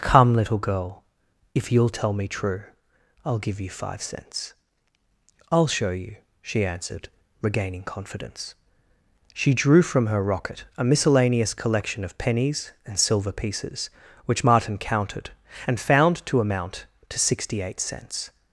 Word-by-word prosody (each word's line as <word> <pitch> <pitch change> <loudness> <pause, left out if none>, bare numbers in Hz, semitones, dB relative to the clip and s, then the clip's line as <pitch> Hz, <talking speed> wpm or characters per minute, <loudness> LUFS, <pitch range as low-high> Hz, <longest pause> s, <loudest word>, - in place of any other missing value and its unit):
"Come, 120 -2 +8
little 110 -1 +2
girl, 95 -2 -4 0.5
if - - -2
you'll 120 -1 +4
tell 110 - -1
me 100 -1 -3
true, 100 -1 -4 0.6
I'll 120 - -1
give 105 -2 -5
you 95 - -7
five - - -9
cents." - - -8 1.0
"I'll 165 -1 +5
show 105 -7 0
you," 95 +4 -9 0.2
she 105 0 -1
answered, 85 -1 -7 0.3
regaining 95 -4 -2
confidence. 100 0 -10 0.8
She 140 - +3
drew 145 +7 +7
from 130 -7 +1
her 105 -2 0
rocket 95 -5 -4
a - - -3
miscellaneous 125 - +4
collection 110 -3 -2
of 90 - -10
pennies 130 +4 -1
and 105 -8 -9
silver 100 +1 +3
pieces, 105 +1 -6 0.3
which - - 0
Martin 115 -4 +4
counted, 105 -2 -3 0.4
and 125 -4 0
found 155 +5 +5
to 130 - +2
amount 95 -4 -3 0.2
to - - -8
sixty - - +1
eight - - -6
cents. - - -5
110 Hz, 145 wpm, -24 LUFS, 100-125 Hz, 1.0 s, Come